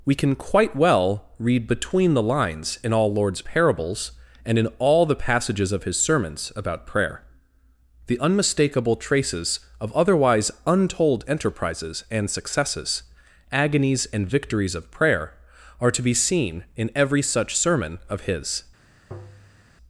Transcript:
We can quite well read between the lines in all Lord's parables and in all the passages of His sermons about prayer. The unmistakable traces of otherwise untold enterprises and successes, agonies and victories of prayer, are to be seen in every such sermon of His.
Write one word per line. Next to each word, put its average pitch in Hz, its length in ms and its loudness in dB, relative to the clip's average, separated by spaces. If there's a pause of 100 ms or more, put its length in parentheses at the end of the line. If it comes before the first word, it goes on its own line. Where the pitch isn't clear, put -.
We 139 120 2
can 139 200 0
quite - 400 2
well 104 640 2
read 120 300 0
between 180 480 2
the 117 80 2
lines 104 600 -2
in 113 100 0
all 110 200 2
Lord's 101 280 0
parables 95 720 0 (340)
and 113 120 2
in 110 100 2 (100)
all 156 280 6
the 143 160 0
passages 101 500 0
of 95 120 -4
His 92 160 -4
sermons 92 560 -2
about 90 320 -8
prayer. 85 380 -4 (800)
The 120 140 -2
unmistakable 143 760 2
traces - 640 -2 (200)
of 113 120 -6
otherwise 135 580 4 (160)
untold 165 600 2
enterprises 85 840 -4
and 107 200 -2
successes, - 760 -4 (480)
agonies 139 540 0
and 101 220 -2
victories 101 500 -2
of - 160 -12
prayer, 120 440 0 (440)
are 123 120 4
to 127 100 -4
be 123 120 2
seen 113 500 0 (120)
in 113 180 -4
every 143 280 2
such - 360 -2
sermon 98 420 0 (100)
of 101 140 -6
His. - 440 -4 (1200)